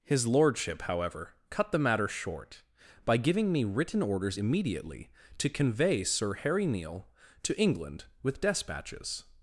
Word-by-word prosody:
His 135 -5 +2
lordship, 120 - +3
however, 85 -2 -4 0.2
cut 210 0 -1
the 170 - +2
matter 110 -7 +3
short - - -8 0.4
by 115 -1 +5
giving 180 - +2
me 150 -7 +2
written 150 - 0
orders 100 0 -1
immediately 120 - -2 0.3
to 145 - +2
convey 125 -8 +2
Sir 100 +2 +1
Harry 175 - 0
Neale 90 - -5 0.3
to - - -1
England 75 +3 0 0.2
with 135 +1 -2
despatches. 205 0 -3
120 Hz, 140 wpm, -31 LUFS, 100-155 Hz, 0.4 s, by